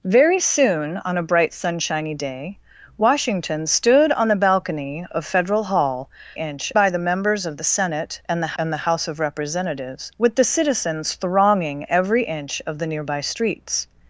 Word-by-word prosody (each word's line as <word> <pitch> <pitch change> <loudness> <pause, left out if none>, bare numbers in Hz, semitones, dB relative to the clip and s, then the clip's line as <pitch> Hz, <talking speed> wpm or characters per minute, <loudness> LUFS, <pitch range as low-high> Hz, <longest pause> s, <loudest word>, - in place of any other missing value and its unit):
Very 275 - +5
soon, 185 - +2
on 180 -1 -1
a - - -2
bright, 170 -1 +2
sunshiny 155 -3 -3
day, 140 +6 -8 0.4
Washington 210 - +1
stood 275 - +5
on 225 -4 +1
the 210 - +4
balcony 175 -6 0
of 165 - -4
Federal 195 +6 0
Hall, 135 -9 -1 0.2
inch 150 -3 -6
by 205 -2 +5
the 175 -2 -3
members 190 +3 0
of 160 -3 -6
the 160 - -12
Senate 165 -3 0
and 170 -1 -2
the 160 - -4
and 160 -1 -3
the 155 +2 -2
House 165 0 0
of 160 -1 -8
Representatives, 150 -3 -5
with 235 0 +2
the 260 - +5
citizens 215 - 0
thronging 185 -6 +1
every 195 +7 +2
inch 150 -8 -6
of 155 -2 -7
the 165 - -3
nearby 150 -2 -4
streets. 225 +10 -2
170 Hz, 165 wpm, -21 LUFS, 155-205 Hz, 0.4 s, Very